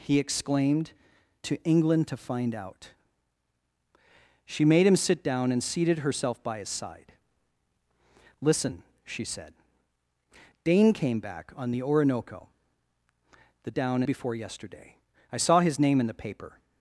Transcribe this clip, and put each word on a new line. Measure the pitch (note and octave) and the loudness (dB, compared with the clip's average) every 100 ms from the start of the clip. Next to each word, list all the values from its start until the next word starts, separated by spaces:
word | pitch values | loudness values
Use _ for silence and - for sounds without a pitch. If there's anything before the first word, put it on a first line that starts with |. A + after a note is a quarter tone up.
he | - C#3+ | 0 0
exclaimed. | C#3 - - C#3 C#3 D3+ D#3+ _ _ _ _ _ | 0 -6 -2 0 2 0 -2 _ _ _ _ _
"To | - C#3+ | -8 -4
England | E3 D#3+ D#3+ D#3+ D#3 | 2 2 4 0 0
to | B2+ | -6
find | - B2 A#2+ | -8 -4 -4
out!" | A2 F#2+ - - _ _ _ _ _ _ _ _ _ _ _ _ _ _ _ - | -6 -12 -18 -20 _ _ _ _ _ _ _ _ _ _ _ _ _ _ _ -16
She | - | 2
made | D3+ D#3+ G3 | 4 6 6
him | F#3 | 4
sit | - E3+ | 2 -2
down | D3 B2+ B2+ | -2 -2 0
and | B2 | -2
seated | - - E3+ E3 | -4 -2 -2 0
herself | C#3+ - C3 A#2 | -2 -4 -4 -6
by | A#2+ A2 | -8 -10
his | F#2+ | -10
side. | - F#2+ E2+ - _ _ _ _ _ _ _ _ _ _ _ _ _ | -10 -12 -16 -20 _ _ _ _ _ _ _ _ _ _ _ _ _
"Listen," | C#3+ D#3 C3 E2 _ _ | 0 0 -2 -8 _ _
she | - - | -14 -10
said, | G#2+ - D2+ _ _ _ _ _ _ _ _ - - _ | -10 -10 -14 _ _ _ _ _ _ _ _ -20 -20 _
"Dane | E3 F#3 A3 | 2 6 6
came | G#3 C#3 A2+ | 4 0 -2
back | G2+ E2+ - - | -6 -14 -14 -10
on | B2 | -6
the | B2 | -4
Orinoco, | C3 D3+ C#3+ B2 - G2+ - _ _ _ _ _ _ _ _ - _ _ | 0 2 2 0 -6 -18 -18 _ _ _ _ _ _ _ _ -20 _ _
the | - | -8
down | A2+ B2+ B2+ | -4 -2 0
before | B2+ C3+ B2+ A#2 | -2 -2 -6 -8
yesterday. | G#2 - G#2 - - _ _ _ _ | -10 -14 -16 -18 -20 _ _ _ _
I | A#2+ | -4
saw | - F3 | 4 6
his | F3 C#3+ | 4 4
name | C#3+ C#3 | 4 4
in | A#2 | 2
the | - | -4
paper. | A2 - - _ _ _ | -14 -14 -18 _ _ _